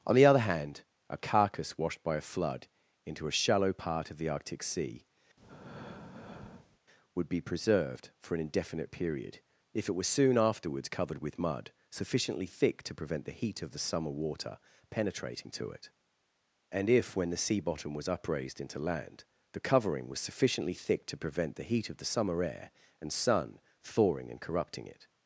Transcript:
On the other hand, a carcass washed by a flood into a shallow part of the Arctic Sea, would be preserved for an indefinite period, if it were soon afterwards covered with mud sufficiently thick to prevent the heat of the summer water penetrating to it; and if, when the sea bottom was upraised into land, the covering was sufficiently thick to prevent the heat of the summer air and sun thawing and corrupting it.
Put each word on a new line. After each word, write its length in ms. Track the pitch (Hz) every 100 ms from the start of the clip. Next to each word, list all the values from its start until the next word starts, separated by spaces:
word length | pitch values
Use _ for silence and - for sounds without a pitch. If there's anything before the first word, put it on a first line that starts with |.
On 100 | -
the 100 | 123
other 140 | 139 135
hand, 440 | 110 82 73 71 _ _ _
a 80 | -
carcass 600 | - 107 101 - 78 -
washed 260 | 80 -
by 140 | 82 76
a 100 | -
flood 400 | - 80 64 - _ _ _
into 220 | - 73 76
a 100 | -
shallow 340 | - 101 95
part 380 | 92 87 80 80
of 80 | 76
the 120 | 80
Arctic 340 | 73 - -
Sea, 420 | - 90 67 58 _ _ _ _ - - - - - - - - - 175 - - - _ _ - _
would 140 | - 80
be 120 | 87
preserved 680 | - 87 - 101 69 64 - _
for 160 | -
an 60 | 82
indefinite 500 | 80 92 82 80 -
period, 480 | - 87 71 - - _ _ _
if 140 | 110 104
it 80 |
were 80 | 90
soon 340 | 98 - 135 120
afterwards 520 | 110 104 85 69 -
covered 320 | - 78 73
with 180 | 73 -
mud 320 | 87 64 - _ _
sufficiently 560 | - 98 127 - -
thick 380 | 92 - 139 -
to 120 | -
prevent 300 | - 76 78
the 140 | - -
heat 240 | 113 -
of 100 | 78
the 60 | 76
summer 320 | - 85 78
water 480 | 71 78 73 - 50 _ _ _
penetrating 600 | - 101 - 60 60 -
to 200 | - 57
it; 180 | - - _ _ _ _ _ _ _ _
and 200 | 95 101
if, 260 | 123 - 95
when 140 | 87
the 120 | 85
sea 180 | - 107
bottom 340 | 82 78 76
was 140 | 73 80
upraised 520 | 87 - 73 65 -
into 180 | 69 69
land, 460 | 78 80 50 - - _ _
the 80 | -
covering 480 | - 135 107 71 64
was 100 | 67
sufficiently 560 | - - 131 - 78
thick 320 | 87 - 95 -
to 100 | 73
prevent 380 | 80 76 80
the 80 | -
heat 260 | 78 117 -
of 80 | -
the 80 |
summer 380 | - - 101 85
air 280 | 87 50 - _ _ _
and 120 | 78
sun 480 | - - 101 60 50 _ _
thawing 460 | - - 101 69 62
and 120 | 58
corrupting 440 | - 85 76 - 50
it. 200 | - - _